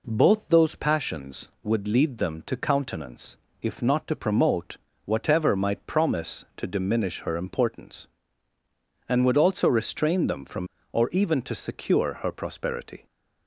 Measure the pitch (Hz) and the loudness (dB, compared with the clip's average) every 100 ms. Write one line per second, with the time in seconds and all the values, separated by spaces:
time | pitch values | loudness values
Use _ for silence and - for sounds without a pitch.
0 | - 110 151 214 - 165 160 - 151 151 | -4 4 6 6 6 6 6 2 0 0
1 | - 78 67 - - _ 104 107 101 117 | -2 -6 -6 -10 -10 _ -2 0 2 2
2 | 151 117 87 80 - 127 - 139 135 87 | 2 0 -4 -4 -6 -4 0 0 0 -6
3 | 67 62 - - _ _ 113 - 120 151 | -8 -10 -12 -12 _ _ -6 -2 0 0
4 | - 151 113 104 151 92 - - _ _ | -2 -4 0 2 2 0 -6 -18 _ _
5 | - 110 - 160 151 98 98 104 - 156 | -2 0 2 2 4 2 0 -2 -2 0
6 | 160 92 80 - - - 92 95 92 117 | 0 -2 -4 -10 -12 -10 -6 -2 0 0
7 | 98 - - 82 92 - 117 - - - | -2 -4 -4 -4 -4 0 0 0 -14 -14
8 | - _ _ _ _ _ _ _ _ _ | -14 _ _ _ _ _ _ _ _ _
9 | - 123 127 127 175 - 170 120 - - | -2 2 4 4 2 2 2 2 0 -2
10 | 156 185 127 78 69 98 90 _ _ 113 | 0 2 0 -2 -6 -8 -8 _ _ -2
11 | 117 185 196 147 - 117 - - - 160 | 0 0 0 0 -2 -6 -6 -8 0 0
12 | 73 67 92 - 85 - 80 64 - - | 0 -4 -6 -6 -8 -6 -6 -6 -10 -18
13 | _ _ _ _ | _ _ _ _